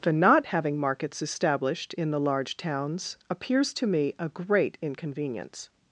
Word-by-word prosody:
The 170 - +4
not 195 - +7
having 155 -5 -1
markets 140 +1 -2
established 155 -1 -1
in 160 -3 -1
the 145 - 0
large 135 -2 0
towns 155 +3 -4
appears 265 +10 +1
to 250 - -1
me 150 -7 +1
a 165 - -3
great 185 +5 +1
inconvenience. 145 -4 -7
155 Hz, 150 wpm, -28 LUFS, 145-180 Hz, -, not